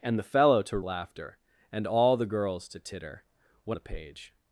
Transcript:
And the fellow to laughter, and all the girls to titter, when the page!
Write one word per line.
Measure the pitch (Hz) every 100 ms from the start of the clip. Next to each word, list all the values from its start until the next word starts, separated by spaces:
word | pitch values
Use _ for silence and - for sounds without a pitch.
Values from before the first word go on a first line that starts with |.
And | 123 113
the |
fellow | - 139 147 117
to | 98 104
laughter, | 92 90 - - 78 _ _ _ _
and | 107 101
all | 117 123 127
the | 110
girls | 104 101 90 -
to | 92
titter, | - 95 78 - _ _ _ _ -
when |
the | 113
page! | - 85 78 71 - _ _